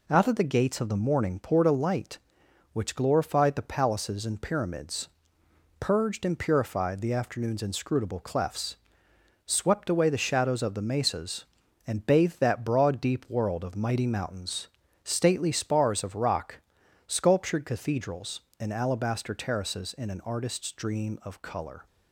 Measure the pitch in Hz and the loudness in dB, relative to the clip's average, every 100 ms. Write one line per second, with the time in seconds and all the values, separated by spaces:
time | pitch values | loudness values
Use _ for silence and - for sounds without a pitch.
0 | _ 156 202 220 156 127 127 - 110 104 | _ 4 4 2 2 2 2 0 -2 0
1 | 117 147 101 92 - 160 165 139 156 170 | 2 2 0 -4 2 4 4 4 0 -2
2 | - - _ _ _ _ _ 113 101 - | -6 -18 _ _ _ _ _ -4 -4 0
3 | 131 151 156 147 143 143 - - 131 107 | 4 4 4 4 4 2 -6 0 2 0
4 | - 104 110 107 - 160 98 78 76 - | -4 -4 -4 -6 -4 -2 -2 -6 -8 -10
5 | - _ _ _ _ _ _ _ - 208 | -10 _ _ _ _ _ _ _ 0 2
6 | 220 196 185 165 - 151 120 98 92 95 | 0 -2 -4 -2 2 2 2 -2 -2 -2
7 | 117 120 117 123 117 110 104 - - 151 | -2 -2 -4 -4 -4 -2 -4 -6 -2 -2
8 | 101 92 - 135 85 - - - _ _ | 0 -6 -4 -2 -2 -4 -10 -10 _ _
9 | _ _ _ _ - - 175 202 - 170 | _ _ _ _ -4 0 2 0 2 4
10 | 160 143 - 135 127 123 113 104 107 139 | 4 2 0 2 2 0 -2 -2 -2 0
11 | - 85 85 - - _ _ _ - 110 | 0 -2 -8 -12 -14 _ _ _ -6 -4
12 | - 147 170 - 127 117 113 123 143 127 | 4 6 6 2 2 2 2 4 4 2
13 | 127 127 - 117 107 85 90 95 113 123 | 0 -2 -2 0 0 0 -4 -4 0 0
14 | 123 107 90 92 90 - - _ _ _ | 0 -2 -4 -8 -8 -10 -10 _ _ _
15 | - - 175 185 165 - - 151 131 104 | -6 2 4 4 0 -2 2 4 4 2
16 | 101 107 120 90 - - _ _ _ _ | -4 0 2 0 -2 -20 _ _ _ _
17 | _ - 180 185 - 160 143 120 - 143 | _ 2 4 4 2 -4 -4 -6 -2 -4
18 | 104 87 95 - _ _ 110 107 127 123 | -4 -10 -10 -12 _ _ -6 -2 -2 0
19 | 117 113 - 104 - 113 95 95 95 - | -2 -4 -6 -6 -2 -2 -2 -6 -8 -8
20 | 110 92 - 117 120 - - - 110 107 | -8 -6 -6 -6 -6 -8 -10 -6 -4 -4
21 | 107 110 101 - - 92 78 69 - _ | -4 -6 -12 -14 -8 -8 -8 -12 -20 _
22 | _ | _